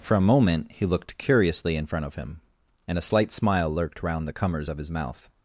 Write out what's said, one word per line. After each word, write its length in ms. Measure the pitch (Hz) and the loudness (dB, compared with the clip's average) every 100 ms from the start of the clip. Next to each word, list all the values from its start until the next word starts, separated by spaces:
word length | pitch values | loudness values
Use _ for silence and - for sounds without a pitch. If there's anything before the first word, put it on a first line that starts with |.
For 140 | - | 2
a 60 | 104 | 4
moment 520 | 95 139 101 80 - | 6 6 4 2 -4
he 140 | - 98 | -4 0
looked 320 | 87 - - | 0 -4 -8
curiously 580 | - 127 90 80 85 80 | 2 4 4 0 -2 -2
in 100 | 76 | -4
front 200 | 80 73 | -6 -6
of 100 | 87 | -10
him, 240 | 53 82 _ _ _ _ - | -12 -14 _ _ _ _ -4
and 100 | 87 | -2
a 40 | |
slight 320 | - 110 107 | 2 2 2
smile 360 | - 107 95 82 | 0 2 2 0
lurked 320 | 78 82 - | -2 -4 -4
round 280 | 87 82 78 | -4 -4 -6
the 40 | |
comers 380 | - 95 80 76 | -4 -4 -2 -6
of 100 | 73 | -6
his 140 | 76 | -6
mouth. 380 | 82 69 - - _ | -6 -6 -10 -20 _